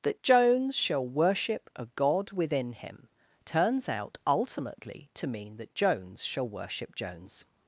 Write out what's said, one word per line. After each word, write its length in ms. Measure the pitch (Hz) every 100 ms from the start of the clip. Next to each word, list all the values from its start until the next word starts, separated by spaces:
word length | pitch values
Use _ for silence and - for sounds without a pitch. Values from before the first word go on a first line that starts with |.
That 200 | 143 -
Jones 520 | - 247 240 254 262
shall 300 | - - 147
worship 640 | 127 139 170 196 - 214 -
a 120 | - 117
god 360 | - 139 175 202
within 420 | 196 160 143 123
him 340 | 117 - - - _ _ _
turns 440 | - 160 196 262 -
out 280 | 107 101 - -
ultimately 840 | 147 262 - 123 - 110 - -
to 120 | - 139
mean 300 | 110 104 107
that 180 | 110
Jones 480 | - 196 117 92 95
shall 240 | - 143 123
worship 480 | 98 98 - -
Jones. 500 | - 95 87 95 - - _